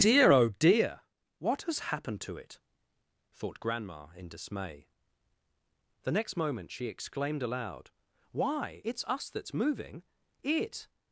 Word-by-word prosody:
Dear, 235 - +10
oh 120 -5 +8
dear, 195 +8 +6 0.4
what - - 0
has 330 -4 -1
happened 125 -9 -4
to - - -6
it? - - -15 0.7
thought - - -7
Grandma 105 -10 -4
in 90 -1 -12
dismay. 85 -2 -8 1.2
The - - -1
next 215 0 0
moment 150 -8 -2
she 125 - -5
exclaimed 140 +6 -4
aloud, 120 -4 -5 0.4
"Why, 290 +1 -2
it's 235 +2 -2
us 260 +3 -2
that's - - -7
moving, 300 -1 -2 0.4
it!" 320 - -1
140 Hz, 130 wpm, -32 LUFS, -, 1.2 s, Dear